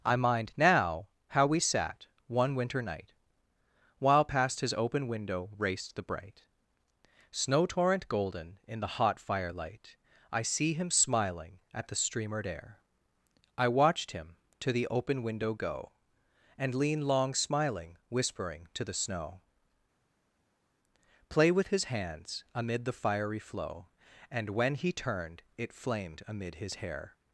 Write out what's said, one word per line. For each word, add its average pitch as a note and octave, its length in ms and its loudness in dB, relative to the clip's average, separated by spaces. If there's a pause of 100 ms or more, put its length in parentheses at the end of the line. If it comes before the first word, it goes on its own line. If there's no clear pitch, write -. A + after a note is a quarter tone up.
I A#2+ 120 4
mind A#2+ 420 2
now G#2+ 520 4 (180)
how C#3 180 6
we D#3 140 2
sat - 480 -2 (180)
one B2 300 2
winter B2+ 260 -2
night F2+ 320 -8 (880)
While C#3+ 260 8
past C3 360 2
his A#2+ 120 0
open B2 340 0
window G2+ 520 -4
raced G2 360 -2
the G#2 60 -6
bright - 440 -8 (840)
Snow D3+ 380 2
torrent F3+ 420 2
golden F#2 600 -2
in A2+ 120 -8
the G2+ 160 -4
hot G#2+ 240 2
firelight... F2 760 -6 (360)
I A2+ 120 -2
see D#3 300 0
him E3+ 180 -2
smiling F#2+ 680 2 (160)
at A2+ 140 -8
the - 80 -8
streamered G#2+ 500 -4
air. - 360 -8 (760)
I B2 100 2
watched C#3 440 2
him E2 240 -12 (240)
to C3 120 0
the A#2+ 140 2
open B2 380 0
window A2 320 -2
go, F2+ 340 -6 (640)
And C3 200 -2
lean D3 320 0
long C3+ 260 2
smiling, G#2 640 -2 (120)
whispering F#2 680 -4
to A#2+ 80 -6
the G2+ 100 -6
snow, F2+ 480 -6 (1900)
Play D#3+ 240 6
with F#3 160 2
his G3 160 0
hands F2+ 720 -6
amid A#2+ 320 -2
the B2+ 80 -4
fiery G#2+ 440 -2
flow E2+ 500 -8 (420)
And A2+ 180 -4
when A#2+ 280 0
he F3 180 -2
turned F2 480 -6 (160)
it A#2 160 -6
flamed G2 520 -6
amid G2 280 -8
his G2 220 -8
hair. D2+ 400 -10 (180)